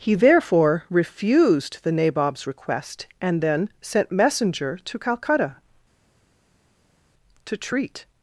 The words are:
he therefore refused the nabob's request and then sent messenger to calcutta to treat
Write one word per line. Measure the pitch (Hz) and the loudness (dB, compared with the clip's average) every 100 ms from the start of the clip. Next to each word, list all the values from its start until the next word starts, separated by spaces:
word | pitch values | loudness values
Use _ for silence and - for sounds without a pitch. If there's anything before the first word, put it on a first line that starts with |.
he | - | 0
therefore | 202 247 339 - 170 151 160 - | 4 6 6 4 2 4 0 0
refused | 175 165 - 202 285 269 151 - - | -2 -2 -4 0 4 4 2 -2 -8
the | 165 | -4
nabob's | 160 160 151 143 135 - | 0 0 0 -2 -4 -12
request | 135 - 127 - - - _ | -10 -6 -6 -6 -18 -20 _
and | 185 170 | -4 -2
then | 160 151 202 _ | 0 -2 -4 _
sent | - 220 - | -4 -4 -2
messenger | 185 247 - 208 - 135 180 | 0 0 2 -2 -2 -8 -8
to | - | -12
calcutta | 233 247 233 - 302 147 127 _ _ _ _ _ _ _ _ _ _ _ _ _ _ _ _ _ _ - | -8 -6 -6 -2 -2 -2 -6 _ _ _ _ _ _ _ _ _ _ _ _ _ _ _ _ _ _ -12
to | 208 | -10
treat | - 254 - - - _ | -6 -6 -6 -12 -20 _